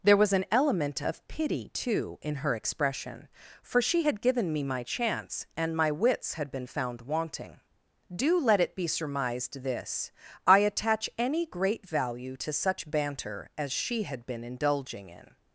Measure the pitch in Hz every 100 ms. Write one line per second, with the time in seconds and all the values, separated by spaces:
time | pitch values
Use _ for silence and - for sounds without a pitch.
0 | 196 202 208 190 - 220 302 190 147 143
1 | 147 - - - 311 151 101 - 247 190
2 | 98 85 147 147 147 113 - - 143 131
3 | - 113 - - - - - 247 226 339
4 | 302 214 247 247 180 156 139 127 123 -
5 | 240 123 98 - - - 165 160 156 151
6 | 233 226 - - 143 131 127 - 127 120
7 | 117 156 165 - 101 78 _ _ _ _
8 | _ 180 277 359 262 202 175 - 170 -
9 | 151 139 127 123 - 135 131 117 95 -
10 | - _ - - - 196 208 - 214 220
11 | - - 247 320 330 175 190 - - 151
12 | 123 123 127 131 - 143 190 190 156 151
13 | 147 139 107 101 - - 143 - - 233
14 | 160 131 117 117 120 123 147 143 131 104
15 | 98 87 - _ _